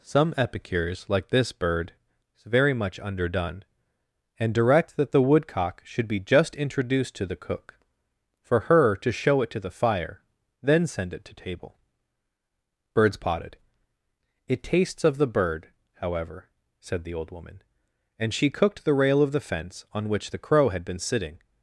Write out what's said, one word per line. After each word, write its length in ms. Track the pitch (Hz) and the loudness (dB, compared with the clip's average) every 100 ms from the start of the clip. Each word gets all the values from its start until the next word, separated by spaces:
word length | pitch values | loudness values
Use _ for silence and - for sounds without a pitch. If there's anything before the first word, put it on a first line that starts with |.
Some 320 | - 139 160 | 0 0 2
epicures 720 | 151 120 - - 90 85 92 - | 0 -2 -4 -4 -2 -2 -6 -2
like 200 | 98 - | -2 2
this 220 | 127 120 | 0 0
bird 420 | - 87 85 87 _ _ _ _ _ | -2 -2 -2 -4 _ _ _ _ _
is 80 | |
very 300 | 107 120 143 | -2 2 2
much 240 | 127 101 - | 0 -4 -6
underdone, 640 | 104 98 87 92 85 92 - _ _ _ _ _ _ _ | -8 -4 -2 -2 -4 -8 -18 _ _ _ _ _ _ _
and 140 | 113 | 0
direct 420 | 110 117 151 - - | 2 4 4 2 -4
that 160 | 143 | 2
the 100 | 143 | 2
woodcock 600 | 127 156 151 - 90 - | 4 4 2 -4 -4 -6
should 240 | - - 110 | -8 -6 -2
be 120 | 101 | -4
just 360 | 95 135 160 147 | 2 2 2 -4
introduced 580 | 143 - 120 135 123 - | -4 -4 -2 -2 -2 -6
to 100 | 92 | -8
the 100 | 90 | -8
cook, 420 | - - - _ _ _ _ _ _ _ | -6 -8 -8 _ _ _ _ _ _ _
for 200 | _ 117 | _ -2
her 340 | - 165 123 98 | 4 4 6 2
to 160 | - | -2
show 300 | - - 139 | 0 2 2
it 80 | 117 | 0
to 80 | 113 | -4
the 100 | 92 | -8
fire, 540 | - 117 98 82 101 _ _ _ _ | -2 0 0 -4 -10 _ _ _ _
then 260 | 127 160 170 | 2 2 2
send 260 | - 90 | -4 -8
it 100 | - - | -10 -16
to 80 | |
table. 440 | - 95 87 - _ _ _ _ _ _ _ _ _ _ _ _ | -14 -10 -10 -12 _ _ _ _ _ _ _ _ _ _ _ _
BIRDS 240 | - 107 - | 2 2 2
POTTED. 400 | 90 82 - - _ _ _ _ _ _ _ _ - | -4 -4 -8 -18 _ _ _ _ _ _ _ _ -6
"It 160 | 127 | -6
tastes 400 | - 175 185 - | 0 0 0 0
of 140 | 160 139 | 0 2
the 100 | 139 | 0
bird, 420 | 110 87 80 - _ _ _ | 0 0 -4 -12 _ _ _
however," 540 | 90 85 82 85 _ _ _ _ | -6 -4 -8 -14 _ _ _ _
said 240 | - 90 | -8 -8
the 100 | 85 | -6
old 160 | 85 80 | -8 -10
woman, 320 | 87 80 98 _ _ _ _ _ _ | -14 -18 -20 _ _ _ _ _ _
"and 160 | 113 | -4
she 160 | - 143 | 0 -2
cooked 360 | - 208 - - | 2 0 2 0
the 80 | |
rail 280 | 139 135 139 | 2 4 4
of 100 | 147 | 2
the 80 | 143 | 0
fence 460 | - 85 87 - - | -4 -6 -6 -14 -8
on 160 | 104 107 | -6 -2
which 240 | 101 - | -4 -4
the 80 | - | -12
crow 300 | - 151 131 | 2 4 4
had 140 | 95 | 0
been 140 | 87 90 | -6 -8
sitting." 420 | - 123 85 82 _ _ | -4 -4 -4 -12 _ _